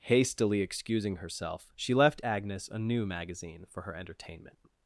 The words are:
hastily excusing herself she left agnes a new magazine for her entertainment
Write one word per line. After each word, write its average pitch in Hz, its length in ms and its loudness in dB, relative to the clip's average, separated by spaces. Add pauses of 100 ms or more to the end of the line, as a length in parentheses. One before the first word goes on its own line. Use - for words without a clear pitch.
hastily 117 560 4
excusing 101 560 -2
herself 82 580 -8
she - 180 -2
left 147 280 6
agnes 101 500 -4
a 107 60 -8
new 110 300 0
magazine 87 600 -8
for - 160 -12
her 90 120 -10
entertainment 82 640 -14 (280)